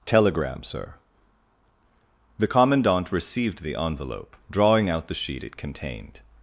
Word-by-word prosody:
"Telegram, 95 - +3
sir." - - -6 1.4
The 110 - +2
commandant 125 -9 +4
received 95 +1 -1
the 75 -1 -6
envelope, 80 -3 -6
drawing 105 0 +4
out 80 -1 -3
the - - -6
sheet 65 -2 -5
it - - -12
contained. 70 -4 -10
90 Hz, 120 wpm, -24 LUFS, 80-110 Hz, 1.4 s, commandant